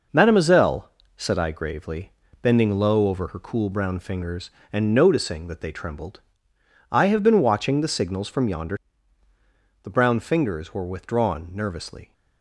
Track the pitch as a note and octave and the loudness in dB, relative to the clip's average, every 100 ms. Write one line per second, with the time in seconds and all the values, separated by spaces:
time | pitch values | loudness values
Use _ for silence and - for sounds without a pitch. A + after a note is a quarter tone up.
0 | _ D3 G#3+ G#3+ D#3 F3 F#2 C2 - _ | _ 4 6 4 6 4 4 0 -10 _
1 | _ _ - F#2 D#2+ D#2 D#2 D2+ - D#2+ | _ _ -4 -2 -2 -4 -8 -8 -8 -10
2 | F2+ _ _ _ B2 A#2+ A2 G2 G#2 G#2+ | -10 _ _ _ 2 4 4 2 2 2
3 | G2+ F#2 F2 - - A#2+ G#2 G2 F#2+ F2+ | 2 0 -6 -10 -6 -4 -2 -4 -4 -6
4 | - F#2 F2 F2 - _ _ G#2 G#2+ A2+ | -6 -8 -6 -8 -12 _ _ -2 2 4
5 | F#3 D3+ - D#2+ E2+ D#2+ - - E2+ D2+ | 4 4 -2 -8 -10 -10 -10 -10 -12 -10
6 | D#2+ - _ _ _ _ _ _ _ A#2+ | -14 -16 _ _ _ _ _ _ _ 0
7 | F#3+ A3 G#3 G#3+ B2 G#2 - C#3+ D#3 - | 2 2 4 4 4 2 0 -2 -2 -4
8 | F#2 F#2+ G2+ - A#2+ D#2+ E2 G2 _ _ | -4 -4 -6 -2 -2 -2 -6 -10 _ _
9 | _ _ _ _ _ _ _ _ G#2+ A2 | _ _ _ _ _ _ _ _ -2 2
10 | B2 A#2 - E3 B2+ D#2+ D#2+ G2+ F2+ F#2 | 4 2 0 0 0 -4 -8 -8 -8 -10
11 | - A#2 A2+ D2+ E2 F#2+ G#2+ E2 - - | -4 0 0 -2 -8 -6 -6 -6 -12 -18
12 | - _ _ _ | -20 _ _ _